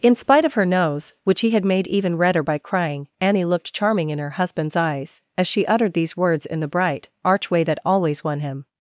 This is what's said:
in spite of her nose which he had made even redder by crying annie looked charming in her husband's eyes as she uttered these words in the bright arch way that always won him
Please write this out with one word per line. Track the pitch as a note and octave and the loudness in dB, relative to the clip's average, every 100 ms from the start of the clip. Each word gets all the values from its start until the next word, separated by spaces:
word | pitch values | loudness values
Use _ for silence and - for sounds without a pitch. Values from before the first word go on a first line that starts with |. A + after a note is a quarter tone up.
in | A#3+ | 4
spite | A#3+ - C#4+ | 2 4 4
of | D#4+ | 4
her | A#3 | 0
nose | F3+ F#3 E3 D3 - _ | 2 2 0 -2 -8 _
which | - F#3 | 0 2
he | A3+ | 2
had | A3 | 2
made | F#3+ F#3 | 2 0
even | F#3 G3+ F#3+ E3 | 0 -2 0 2
redder | F3 E3+ | 2 2
by | C#3+ - | 0 -4
crying | - F#3 E3 C#3+ C#3+ _ | -2 -2 -2 -6 -12 _
annie | F#3+ G3+ | 0 2
looked | E3+ F3 - | 2 -2 -2
charming | - G#3+ G#3+ D#3 | -2 0 0 -2
in | D3 | -4
her | C#3+ | -6
husband's | C#3+ F3+ - D#3 | -4 -4 -2 -2
eyes | F3 E3 C#3 C#3 - _ - | 0 -2 -2 -8 -14 _ -2
as | F#3 | 0
she | G#3 - | 0 0
uttered | A3+ A3 | 0 0
these | E3+ E3 - | 0 -4 0
words | F3+ D#3+ - | 0 0 -2
in | D#3+ | -6
the | D3+ | -2
bright | F3 F3+ C#3+ - _ | -2 -2 -4 -10 _
arch | F3+ G3 - | 0 0 2
way | F3 | 0
that | E3 D3+ | 0 -2
always | - G3 E3 D3 | 0 0 0 -2
won | D#3 D3 | -4 -4
him | D3 C#3 C#3 _ | -6 -8 -14 _